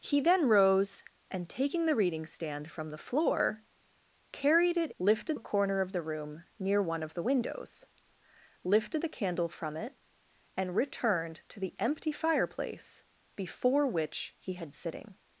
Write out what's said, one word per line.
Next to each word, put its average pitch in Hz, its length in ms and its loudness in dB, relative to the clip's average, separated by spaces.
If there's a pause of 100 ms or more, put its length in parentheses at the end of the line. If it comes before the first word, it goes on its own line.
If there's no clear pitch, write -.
He 285 160 2
then 330 280 4
rose 196 560 4 (260)
and 180 180 -4
taking 285 380 0
the 320 100 2
reading 170 300 2
stand 151 460 -6
from 160 180 -6
the 151 80 -6
floor 220 640 0 (680)
carried 330 440 2
it 330 220 0
lifted 220 380 2
a 285 60 -2
corner 196 420 0
of 190 120 -2
the 180 100 0
room 151 400 -6 (160)
near 196 200 2
one 165 220 0
of 156 140 -6
the 170 80 -2
windows, - 640 -2 (760)
lifted 220 380 2
the 320 80 0
candle 180 400 -2
from 156 300 -6
it 175 180 -8 (600)
and 185 180 -2
returned 185 720 0
to - 140 -10
the 190 180 -4
empty 294 320 0
fireplace - 920 -2 (320)
before 254 500 2
which 170 520 -2
he - 140 -6
had 175 200 -8
sitting. - 420 -8 (260)